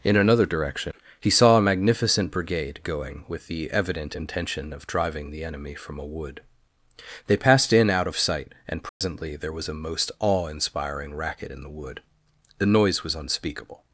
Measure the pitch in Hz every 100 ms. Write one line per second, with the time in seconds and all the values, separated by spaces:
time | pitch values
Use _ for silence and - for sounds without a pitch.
0 | - 104 101 117 92 80 73 - - -
1 | - _ 104 - 120 113 98 92 101 117
2 | 113 - 85 90 85 85 71 - - 76
3 | 69 71 - 82 - 82 78 104 92 82
4 | 73 - - 87 80 - 76 73 - 87
5 | 82 78 73 78 80 73 71 71 - 73
6 | 71 78 73 67 _ _ _ _ _ -
7 | - - - 104 131 135 - 113 107 92
8 | 87 - - 78 - - - - - _
9 | 92 - 80 76 80 82 78 78 78 80
10 | - - 107 95 82 78 - - 73 71
11 | 73 73 80 - 69 67 71 76 67 73
12 | _ _ _ _ _ _ 101 107 104 87
13 | 80 78 76 - 80 71 - - _